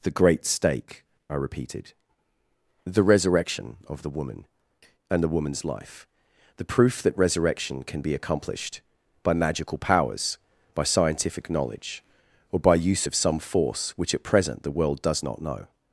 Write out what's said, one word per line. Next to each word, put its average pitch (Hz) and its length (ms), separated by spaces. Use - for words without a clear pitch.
"The 90 80
great 85 360
stake?" - 580
I 73 60
repeated; - 580
"the 95 180
resurrection 90 760
of 71 140
the 73 80
woman, 67 380
and 87 100
the 80 120
woman's 73 300
life? - 440
The - 100
proof - 380
that - 140
resurrection 82 680
can 73 180
be 73 140
accomplished; - 680
by 87 120
magical 80 440
powers; 69 640
by 76 120
scientific - 680
knowledge; 67 520
or 92 80
by 85 160
use 87 320
of - 100
some 80 260
force - 580
which - 160
at - 80
present 85 400
the 71 140
world 73 260
does 80 180
not 67 220
know?" 67 240